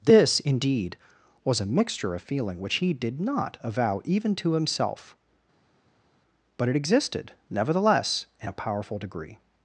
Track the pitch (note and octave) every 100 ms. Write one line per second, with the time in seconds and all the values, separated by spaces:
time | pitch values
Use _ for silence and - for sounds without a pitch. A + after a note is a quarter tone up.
0 | - A3 D3+ - D3 B2+ C3+ C3 F2+ -
1 | - _ _ _ B2+ B2 G2 C#3+ A3+ -
2 | G2 F2 - C#3+ G#2+ F2 G2 - F#3 C3+
3 | A#2 C3+ G#3 C#4 - - A#2 G#2+ A#2 G2
4 | - G3 G#3+ G3 E3+ D#3+ D#3 - A2 G#2
5 | - - _ _ _ _ _ _ _ _
6 | _ _ _ _ _ - A#2+ C#3+ D3 A#3+
7 | - - - - _ G2+ A#2 F3 G#3+ E3
8 | - - - _ F#2 - A#2 G#2 G#2 G#2
9 | G#2 F2 D#2 A2 _ _